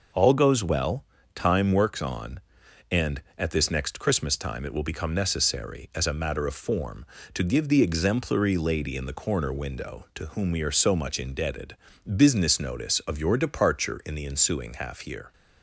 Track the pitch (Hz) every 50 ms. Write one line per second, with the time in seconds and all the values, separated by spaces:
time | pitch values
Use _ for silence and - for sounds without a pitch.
0 | _ _ _ 90 92 123 139 135 147 139 135 117 101 78 78 67 65 78 110 135
1 | - _ _ _ _ _ _ - - 90 90 95 101 98 95 98 107 110 - -
2 | 80 65 62 57 57 57 64 - _ _ _ _ _ - - - _ _ 90 87
3 | 80 76 73 - - _ _ - 92 80 - 78 - - 82 76 71 - - -
4 | - - - - - 71 - - - 58 55 58 64 64 58 76 73 71 71 -
5 | 85 78 82 95 101 - - 67 - - - 64 53 50 - - - - - 80
6 | 80 78 73 78 80 78 73 76 73 71 69 - - - 113 90 69 57 50 57
7 | - - - - - - - - 95 87 117 151 156 143 147 143 117 85 82 80
8 | 85 98 107 123 - - 127 107 104 101 95 87 78 82 80 78 73 71 65 65
9 | 64 67 67 - - 107 107 87 71 65 67 71 73 69 65 60 - - - -
10 | - _ _ - - 78 - 107 101 90 82 80 78 73 69 - - 107 95 82
11 | 69 71 - - 67 64 67 71 80 71 62 - - - - _ _ - - _
12 | _ - 104 95 143 147 123 101 87 78 - - 73 65 62 58 55 - - -
13 | - - 78 71 76 85 107 139 160 147 - - 107 85 76 - - - 53 -
14 | - - 76 76 73 71 69 - - - 85 67 60 57 58 - - 60 - -
15 | - - 69 50 - - _ _ _ _ _ _